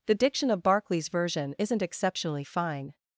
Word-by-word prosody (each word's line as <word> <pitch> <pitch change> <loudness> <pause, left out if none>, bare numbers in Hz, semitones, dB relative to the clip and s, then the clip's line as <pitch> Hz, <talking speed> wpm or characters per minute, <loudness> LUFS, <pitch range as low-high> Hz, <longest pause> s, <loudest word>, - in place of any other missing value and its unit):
The 215 - +5
diction 270 +4 +2
of 200 -6 +1
Barclay's 190 -5 +2
version 170 -5 -2
isn't 215 0 0
exceptionally 175 -5 -2
fine. 145 -3 -4
175 Hz, 150 wpm, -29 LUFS, 155-210 Hz, -, The